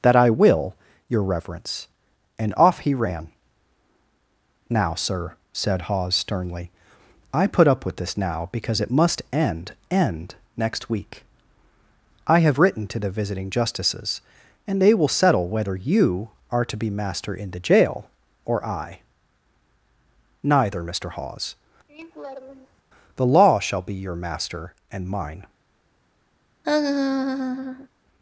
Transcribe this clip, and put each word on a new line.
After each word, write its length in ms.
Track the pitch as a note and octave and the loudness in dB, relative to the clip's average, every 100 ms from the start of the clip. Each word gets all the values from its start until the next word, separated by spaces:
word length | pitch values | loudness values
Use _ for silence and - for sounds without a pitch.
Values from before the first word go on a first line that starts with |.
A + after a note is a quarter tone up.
"That 140 | B2 | 6
I 140 | B2 B2 | 6 6
will, 460 | A#2 G3+ E2+ D2+ - _ _ _ | 6 6 4 0 -8 _ _ _
your 160 | A#2 | -2
reverence," 640 | F#2+ E2+ - E2+ - - - _ _ _ _ - | 0 -2 -4 -12 -10 -12 -14 _ _ _ _ -4
and 160 | A2 - | -4 6
off 220 | F3+ - | 6 6
he 160 | D3 | -4
ran. 320 | C3 G#2+ E2 D#2 _ _ _ _ _ _ _ _ _ _ _ _ _ _ | 0 -2 -4 -10 _ _ _ _ _ _ _ _ _ _ _ _ _ _
"Now, 280 | A2 F2 | 0 0
sir," 400 | E2 - F#2 E2+ - _ | -2 -4 -4 -6 -12 _
said 300 | - - F#2 | -6 -2 -2
Hawes 320 | E2+ G2 F2+ | -2 -4 -2
sternly, 560 | - - G2 F2+ F2 E2+ _ _ _ _ _ _ | -2 -2 -4 -4 -8 -12 _ _ _ _ _ _
"I 120 | C#3 | -2
put 220 | F#3+ - D3+ | 0 6 6
up 180 | C3 | 6
with 120 | - - | -2 -6
this 200 | F2+ - | -6 -4
now 320 | F#2 E2 E2+ | -4 -4 -6
because 300 | A#2 - G#2 | -6 -2 -2
it 80 | G2 | 0
must 320 | C3+ E3+ - - | 2 2 0 -4
end 440 | C#3+ C#3 E2 F2+ - _ | -2 -2 -2 -10 -18 _
end 440 | F#3+ C#3+ D#2+ E2 - _ - | 0 2 -2 -10 -16 _ -4
next 320 | A2+ - - | -4 -4 -4
week. 340 | A2 - - _ _ _ _ _ _ _ _ _ _ | -6 -6 -20 _ _ _ _ _ _ _ _ _ _
I 140 | - E3+ | 2 4
have 180 | D#3+ C3+ | 4 4
written 300 | F#3 A2 G#2 | 2 2 -6
to 120 | A2+ | -4
the 120 | G2+ | -4
visiting 400 | G#2 G#2 F#2+ F#2+ | -4 -4 -4 -4
justices, 720 | A#2+ A#2+ - F2 - - - _ _ _ _ | -2 -2 -2 -4 -4 -8 -10 _ _ _ _
and 160 | - G3 | -6 4
they 140 | F#3+ | 4
will 120 | A3 D3+ | 6 2
settle 420 | - F#3 A2+ F2 | 4 4 4 0
whether 260 | G#2+ G2+ | -2 -2
you 560 | F#2 G2 G#3+ C#3 F2+ A2+ _ _ | -4 0 2 4 2 -6 _ _
are 160 | A#2+ | -2
to 120 | A#2+ G#2+ | -2 -4
be 120 | A2+ | -4
master 460 | G2+ G2+ - - | -4 -4 -6 -8
in 160 | F#2 G2+ | -8 -8
the 80 | F#2 | -8
jail 500 | - G#3 D3+ - - _ _ _ | 2 4 4 -2 -14 _ _ _
or 220 | - A#2 | -4 -2
I". 360 | A2 F2 D2+ - _ _ _ _ _ _ _ _ _ _ _ _ _ _ | -2 -6 -8 -14 _ _ _ _ _ _ _ _ _ _ _ _ _ _
"Neither, 400 | C#3+ C#3+ G#2+ F#2 | 2 4 4 -2
Mister 280 | E2+ - E2+ | -6 -6 -8
Hawes. 460 | - C#2 - - - _ _ _ D4+ E4 D4+ C#4+ C4+ C4 C4+ - _ _ _ _ - | -8 -10 -10 -12 -14 _ _ _ -20 -20 -16 -14 -14 -18 -20 -20 _ _ _ _ -2
The 100 | B2+ | 2
law 320 | D#3 G3 A2 | 6 6 4
shall 240 | - G2 | 0 -4
be 120 | F2+ | -6
your 200 | G2 F#2+ | -8 -6
master 600 | F2 F2 E2+ - E2+ D#2+ _ _ | -6 -6 -6 -8 -10 -12 _ _
and 160 | G2+ F#2 | -10 -6
mine." 360 | G2 D2 E2+ - _ _ _ _ _ _ _ _ _ _ _ - D4+ D4 C#4+ C4+ C4+ C4+ C4+ C4 C4 C4 C4 C4+ _ _ _ | -6 -6 -10 -18 _ _ _ _ _ _ _ _ _ _ _ -2 0 0 0 0 -2 -2 -4 -4 -6 -8 -12 -18 _ _ _